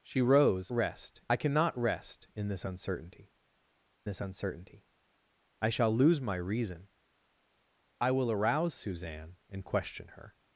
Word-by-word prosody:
She 130 - -3
rose, 125 -8 +5
rest: 120 -1 -3
"I - - +4
cannot 150 -1 +2
rest 120 -1 -3
in 105 -1 -4
this 100 -2 -5
uncertainty 90 -2 -8 0.7
this 100 -2 -6
uncertainty. 95 -2 -8 0.8
I 110 - +3
shall 115 -1 +2
lose 145 +6 +6
my 105 -7 -2
reason. 95 0 -4 1.1
I 125 - +3
will 130 -2 +2
arouse 145 +10 +2
Suzanne 85 -3 -8
and 95 -1 -9
question - - -3
her." - - -19
105 Hz, 130 wpm, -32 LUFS, 95-125 Hz, 1.1 s, lose